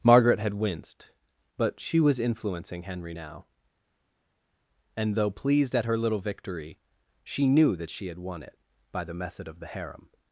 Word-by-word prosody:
Margaret 120 -1 +9
had 105 -1 -2
winced, 100 -6 -5 0.4
but - - 0
she 165 - +2
was 145 -5 +5
influencing 105 -7 -3
Henry 90 -2 -8
now, 80 -2 -11 1.5
and 110 -1 0
though 105 -1 +2
pleased 140 +4 +2
at 120 -2 +2
her 115 0 +2
little 110 -2 +1
victory, 90 -5 -7 0.5
she 140 - 0
knew 145 -5 +6
that 85 -1 -8
she 95 +3 -6
had 85 0 -9
won 90 -3 -8
it - - -17 0.3
by 90 - -4
the 85 0 -9
method 90 -1 -8
of 80 +1 -13
the - - -11
harem. - - -10
105 Hz, 170 wpm, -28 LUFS, 85-120 Hz, 1.5 s, Margaret